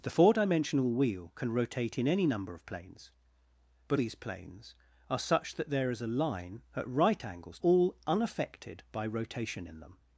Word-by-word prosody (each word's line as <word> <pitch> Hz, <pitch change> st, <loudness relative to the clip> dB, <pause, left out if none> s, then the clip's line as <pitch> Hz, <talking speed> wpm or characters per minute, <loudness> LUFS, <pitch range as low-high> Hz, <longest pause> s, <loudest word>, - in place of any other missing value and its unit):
The -, -, -4 dB
four 180 Hz, +7 st, +8 dB
dimensional 160 Hz, -, +2 dB
wheel 110 Hz, -, 0 dB
can 120 Hz, -, -3 dB
rotate 120 Hz, 0 st, -2 dB
in 125 Hz, +1 st, +1 dB
any 180 Hz, +5 st, +3 dB
number 100 Hz, -, -1 dB
of 85 Hz, -, -21 dB
planes, 90 Hz, +1 st, -13 dB, 0.8 s
but 140 Hz, -, +2 dB
these 130 Hz, -5 st, +1 dB
planes -, -, -12 dB, 0.4 s
are -, -, -1 dB
such -, -, +1 dB
that -, -, -5 dB
there 135 Hz, -3 st, 0 dB
is 120 Hz, -, -5 dB
a 115 Hz, -, -4 dB
line 115 Hz, -, -3 dB
at -, -, -4 dB
right 160 Hz, -, +3 dB
angles 85 Hz, -4 st, -12 dB
all 180 Hz, +1 st, +5 dB
unaffected 220 Hz, +1 st, -2 dB
by 110 Hz, 0 st, -4 dB
rotation 115 Hz, -3 st, -5 dB
in 80 Hz, -1 st, -16 dB
them. 80 Hz, -, -20 dB
120 Hz, 175 wpm, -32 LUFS, 95-150 Hz, 0.8 s, four